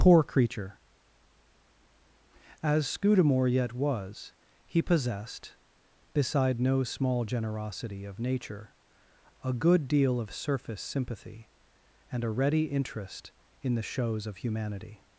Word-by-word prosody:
Poor 175 Hz, -3 st, +10 dB
creature 110 Hz, -8 st, 0 dB, 1.8 s
as 150 Hz, -1 st, +2 dB
Scudamore 160 Hz, -11 st, +4 dB
yet 125 Hz, -1 st, +2 dB
was, 120 Hz, -6 st, -3 dB, 0.3 s
he 170 Hz, -, +2 dB
possessed, 120 Hz, -, -2 dB, 0.6 s
beside 130 Hz, -3 st, +2 dB
no 130 Hz, +1 st, +3 dB
small 130 Hz, -1 st, 0 dB
generosity 110 Hz, -2 st, -5 dB
of 100 Hz, 0 st, -11 dB
nature, 115 Hz, -4 st, -4 dB, 0.7 s
a 130 Hz, -, -1 dB
good 150 Hz, +3 st, +4 dB
deal 135 Hz, -4 st, +4 dB
of 110 Hz, -4 st, -5 dB
surface 125 Hz, -8 st, -3 dB
sympathy, 115 Hz, -4 st, -6 dB, 0.6 s
and 120 Hz, -1 st, -3 dB
a 115 Hz, -, 0 dB
ready 140 Hz, +7 st, +2 dB
interest 135 Hz, -9 st, -5 dB, 0.3 s
in 125 Hz, -3 st, 0 dB
the 115 Hz, -, -1 dB
shows 110 Hz, -2 st, -3 dB
of 105 Hz, -4 st, -8 dB
humanity. 110 Hz, -1 st, -6 dB
125 Hz, 115 wpm, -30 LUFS, 110-140 Hz, 1.8 s, Poor